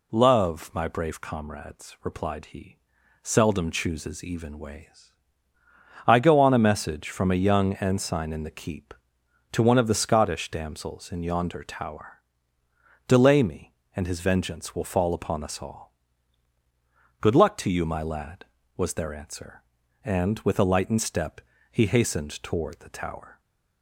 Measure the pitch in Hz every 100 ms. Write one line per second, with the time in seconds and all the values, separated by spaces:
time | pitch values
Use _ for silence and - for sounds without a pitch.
0 | _ 110 123 123 90 78 - 82 82 -
1 | 80 - - 80 76 73 78 76 - -
2 | - - 78 76 - 73 - _ _ _
3 | _ _ - - 110 98 82 - 90 78
4 | 78 78 87 87 78 76 76 73 82 _
5 | _ _ _ _ _ _ _ _ _ -
6 | - 120 143 147 135 127 107 101 - 76
7 | - - 95 90 98 101 98 95 98 95
8 | - 85 78 80 78 - - 76 _ -
9 | _ _ _ _ _ - 117 123 113 104
10 | - 113 101 80 - 82 78 76 - 76
11 | - 87 85 87 87 76 71 - 78 76
12 | - _ _ _ _ _ _ _ _ _
13 | - 127 131 147 104 71 - _ _ -
14 | 90 85 92 92 - 82 - 90 85 98
15 | 87 85 - 80 73 - 69 - - _
16 | _ _ _ _ _ _ _ _ _ _
17 | _ _ 107 110 - - - 87 80 80
18 | 80 78 78 87 - _ _ - 87 -
19 | 78 76 78 - - - _ _ _ _
20 | - 92 90 110 101 95 95 92 95 110
21 | - - 76 - _ _ _ - 104 123
22 | 113 85 73 - - 90 73 - - -
23 | - - - - _ _ _ _